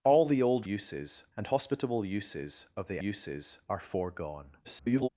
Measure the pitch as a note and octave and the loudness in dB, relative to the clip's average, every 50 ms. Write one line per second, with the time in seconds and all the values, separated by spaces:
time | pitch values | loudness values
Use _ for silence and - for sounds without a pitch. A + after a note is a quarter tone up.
0 | _ C3+ C#3+ D#3 D#3+ D3 D3 C3 B2+ B2 B2+ B2 G#2+ F#2 G2+ G2+ - - - C#2+ | _ 8 8 8 8 6 4 4 6 4 4 2 0 -2 -4 -2 -4 -4 -6 -6
1 | D2 D2 - - - _ _ - G2 - C3+ C#3 - - C#3 - - B2 A#2+ A#2 | -6 -6 -8 -8 -10 _ _ -10 -2 0 2 0 2 0 0 -2 0 0 0 -2
2 | G#2 F#2+ G2 G#2 G2+ - - D2 C#2 D2 - - - _ _ G#2 F#2 - G2 D#2 | 0 -2 -2 -4 -4 -4 -6 -6 -6 -6 -6 -8 -8 _ _ -10 -6 -4 -4 -2
3 | F#2 G2+ G2+ - - E2 C#2+ D2 C#2+ - - - _ - G2 F#2 - - - F#2+ | -2 -2 -2 -2 -4 -6 -6 -6 -6 -6 -8 -10 _ -6 -6 -6 -6 -4 -2 -2
4 | F2+ F2+ F2 - E2 D2+ D2+ D2 C#2 C2+ - _ _ - - - - A#2 B2 C3+ | -2 -2 -4 -6 -8 -8 -8 -10 -14 -18 -20 _ _ -8 -8 -4 0 0 2 2
5 | C3 - _ | 2 0 _